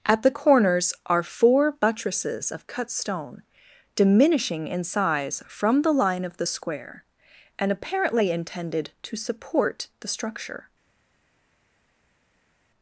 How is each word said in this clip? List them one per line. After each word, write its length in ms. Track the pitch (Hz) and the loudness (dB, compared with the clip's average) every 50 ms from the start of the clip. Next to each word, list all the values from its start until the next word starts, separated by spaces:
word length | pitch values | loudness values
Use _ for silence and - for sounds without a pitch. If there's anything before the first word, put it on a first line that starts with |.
| _ | _
At 180 | - 220 220 220 | 2 2 4 4
the 80 | 262 | 2
corners 640 | 262 - - 302 269 254 214 185 175 180 180 - - _ _ | 2 4 4 4 6 6 6 4 2 0 -2 -4 -6 _ _
are 180 | - 175 170 170 | 0 0 0 0
four 480 | - - - 233 240 254 277 294 302 | -4 0 4 6 6 6 6 2 2
buttresses 800 | 294 _ - 220 220 220 - 196 175 - - 147 - 104 - - | 0 _ 0 0 0 -2 -6 -6 -6 -4 -6 -6 -6 -6 -8 -8
of 200 | 156 160 _ - | -10 -10 _ -10
cut 220 | - - 180 - | -8 -8 -8 -6
stone, 520 | - - - - 196 170 147 123 - - _ _ _ _ _ - - _ _ _ _ | -8 -8 -6 -6 -6 -6 -8 -10 -14 -18 _ _ _ _ _ -20 -20 _ _ _ _
diminishing 680 | - 196 196 196 214 269 330 339 247 - - 170 160 160 | 4 6 6 8 8 6 6 4 0 0 -4 -6 -6 -6
in 180 | - - 180 175 | -6 -4 -6 -6
size 580 | - - 208 196 170 156 143 139 135 - - - | -4 -2 -2 0 0 0 0 -2 -6 -8 -10 -14
from 360 | - - - - 214 254 285 | -18 -8 -2 0 2 2 4
the 100 | 294 320 | 2 2
line 320 | 302 269 208 190 185 180 180 | 2 2 2 0 0 -2 -6
of 140 | 175 - - | -8 -4 -4
the 80 | 170 | -4
square, 600 | 170 - - - 175 156 131 120 - - 180 _ _ _ _ _ _ - - _ _ _ - | -4 -4 -6 -6 -6 -6 -6 -8 -14 -18 -20 _ _ _ _ _ _ -20 -20 _ _ _ -4
and 140 | 196 196 | -2 -2
apparently 580 | 196 196 - - 381 381 381 - 220 233 208 185 | -2 -4 -4 -4 -2 0 0 0 2 2 2 2
intended 640 | 165 170 170 - - 180 170 165 160 165 151 - _ _ | 0 -2 -4 -6 -8 -8 -6 -4 -4 -4 -4 -6 _ _
to 140 | - - - | -14 -12 -10
support 720 | 214 - - 220 - - - - 311 208 151 - - - _ _ _ | -8 -6 -8 -8 -8 -8 0 0 2 2 2 -2 -6 -14 _ _ _
the 80 | - 214 | -10 -10
structure. 600 | - - - 220 220 - - - - - - _ _ _ _ _ _ _ _ _ _ _ _ _ _ _ _ _ _ _ _ _ _ _ _ _ _ _ _ _ _ _ _ _ _ _ _ _ _ _ _ _ _ _ | -8 -6 -8 -8 -8 -10 -12 -12 -12 -14 -14 _ _ _ _ _ _ _ _ _ _ _ _ _ _ _ _ _ _ _ _ _ _ _ _ _ _ _ _ _ _ _ _ _ _ _ _ _ _ _ _ _ _ _